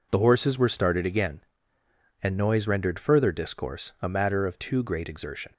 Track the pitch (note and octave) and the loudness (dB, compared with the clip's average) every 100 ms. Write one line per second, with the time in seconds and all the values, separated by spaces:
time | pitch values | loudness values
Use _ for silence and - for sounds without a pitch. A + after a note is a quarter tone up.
0 | _ G2 A2+ A#2+ C#3+ C3 B2 - F#2 F2+ | _ 2 6 4 2 0 0 2 0 0
1 | F2+ G2+ F#2 C#2+ _ _ _ _ _ _ | 0 -2 -4 -8 _ _ _ _ _ _
2 | _ _ G2 F#2+ G#2 A2 G#2 G2+ F#2 E2+ | _ _ -4 0 2 2 2 0 0 -2
3 | - D3+ A#2 E2+ D#2+ - B1+ C2+ - _ | 4 4 4 0 -6 -6 -8 -8 -12 _
4 | F#2 F#2+ G2+ G2 F#2+ - - C3 A#2 E2 | -4 0 0 0 -2 -6 -4 -4 -2 -4
5 | E2+ D2+ D2 C2+ - | -6 -10 -10 -10 -12